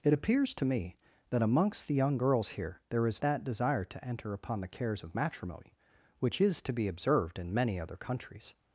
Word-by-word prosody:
It 150 - +6
appears 245 - +3
to 135 - -1
me, 115 -10 -1 0.3
that 120 -1 +2
amongst 130 - +3
the 145 - +1
young 135 0 +3
girls 125 -5 +3
here - - -7
there 115 -1 +2
is 115 - -1
that 145 -1 +1
desire 125 -2 +1
to - - -13
enter 115 -4 -6
upon 105 +2 -5
the 95 - -6
cares 105 +2 -4
of 80 - -12
matrimony, - - -4 0.5
which 125 +9 +1
is 195 -6 +4
to 130 - -3
be 110 -4 0
observed 85 -1 +1
in 90 +1 -6
many 115 -6 +1
other 85 +2 -8
countries. 125 +5 -8
120 Hz, 205 wpm, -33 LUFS, 100-135 Hz, 0.5 s, It